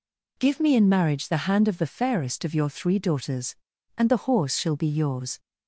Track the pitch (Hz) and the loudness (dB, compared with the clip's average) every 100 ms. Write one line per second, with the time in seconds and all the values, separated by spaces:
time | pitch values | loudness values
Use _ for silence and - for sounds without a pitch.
0 | _ _ _ _ 262 285 311 247 202 196 | _ _ _ _ -2 2 2 4 4 4
1 | 160 143 - 156 170 202 214 175 156 - | 2 0 -2 -4 0 2 2 0 -4 -2
2 | 262 220 127 - 160 156 147 - 175 196 | -2 -2 -4 -6 -4 -2 -2 -2 -2 0
3 | 190 147 - 131 123 - _ _ _ - | 0 -4 -4 -6 -8 -14 _ _ _ -2
4 | 233 254 - 240 135 - 165 147 156 151 | 2 2 2 0 0 -2 -4 -2 -2 0
5 | 151 127 127 - _ _ | -2 -4 -8 -12 _ _